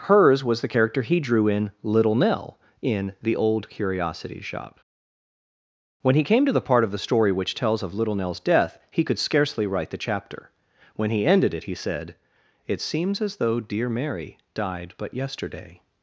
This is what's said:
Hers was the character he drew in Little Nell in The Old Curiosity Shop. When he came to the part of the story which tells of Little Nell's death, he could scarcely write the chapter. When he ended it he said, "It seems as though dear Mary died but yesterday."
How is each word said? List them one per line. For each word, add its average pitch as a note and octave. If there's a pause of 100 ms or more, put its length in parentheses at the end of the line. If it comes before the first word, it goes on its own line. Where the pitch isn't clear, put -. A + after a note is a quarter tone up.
Hers D3+
was A#2
the -
character A2+
he D#3+
drew A#2
in G#2 (100)
Little A2
Nell C#3+ (240)
in G2
The A2
Old A2
Curiosity F#2
Shop. - (1200)
When C3
he D3+
came A#3+
to C4+
the C#3
part A#2+
of G2
the G2+
story A2
which F#2
tells A2
of F#2
Little G#2+
Nell's F#2
death, C#3+ (140)
he E3
could C3
scarcely C#3+
write F#2
the -
chapter. - (420)
When G#2+
he G#2+
ended E3
it D#2+
he F#2
said, E2+ (540)
"It G2
seems F#3
as G#3
though A#2
dear A2
Mary A2+ (160)
died F2+
but -
yesterday." F#2+ (200)